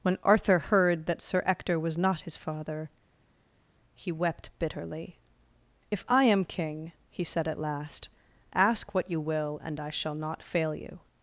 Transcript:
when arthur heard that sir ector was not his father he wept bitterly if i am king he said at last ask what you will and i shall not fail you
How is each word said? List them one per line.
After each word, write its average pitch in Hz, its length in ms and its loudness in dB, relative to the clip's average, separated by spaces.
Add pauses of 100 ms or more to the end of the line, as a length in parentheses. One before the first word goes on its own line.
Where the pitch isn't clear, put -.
when 185 220 2
arthur 196 340 6
heard 175 480 2
that 165 160 -2
sir - 240 -2
ector 175 340 0
was 160 160 -2
not 180 260 0
his - 140 -8
father 156 540 -6 (1040)
he - 180 -6
wept 165 360 -2 (100)
bitterly 165 580 -6 (720)
if - 160 -2
i 262 180 6
am 196 200 6
king 156 480 -6 (160)
he - 160 -4
said 160 240 0
at - 100 -4
last 151 480 -4 (480)
ask 208 400 2
what 185 160 0
you 165 80 0
will 151 460 -2
and 151 160 -4
i 147 80 -6
shall 151 260 -4
not 156 260 -6
fail 160 320 0
you - 280 -10 (220)